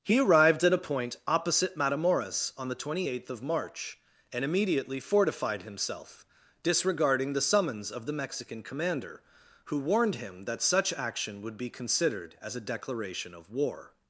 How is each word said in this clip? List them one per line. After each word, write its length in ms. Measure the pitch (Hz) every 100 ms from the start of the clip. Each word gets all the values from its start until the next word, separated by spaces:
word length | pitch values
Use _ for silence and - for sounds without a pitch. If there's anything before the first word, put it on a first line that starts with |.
He 160 | - 240
arrived 440 | 240 160 160 151
at 100 | 175
a 60 | 180
point 380 | - 139 123 - -
opposite 500 | 165 170 156 180 156
Matamoras 760 | 139 143 170 160 98 - - -
on 120 | 127
the 120 | 127
twenty 240 | 143 170
eighth 240 | 170 127 -
of 120 | 120
March, 580 | 139 160 98 - - - _ _ _
and 140 | 123 139
immediately 560 | 180 208 143 131 135
fortified 640 | - 208 185 - 120 104
himself, 640 | 104 101 - 90 - - _ _ _ _
disregarding 720 | 165 170 185 156 147 131 135
the 80 | 139
summons 500 | - 208 170 107 101
of 140 | 113 117
the 80 |
Mexican 500 | 147 135 - - 113
commander, 580 | - 135 175 151 92 76 _ _ - _ -
who 140 | 147
warned 360 | 139 214 233 131
him 280 | 104 92
that 200 | 98 117
such 300 | - 185 190
action 480 | 170 120 - - 101
would 160 | 107 107
be 140 | 123
considered 680 | - 120 - 165 104 85 -
as 120 | 107
a 120 | 120 107
declaration 680 | 113 - 120 101 90 92
of 160 | 87 85
war. 440 | 117 143 78 69 _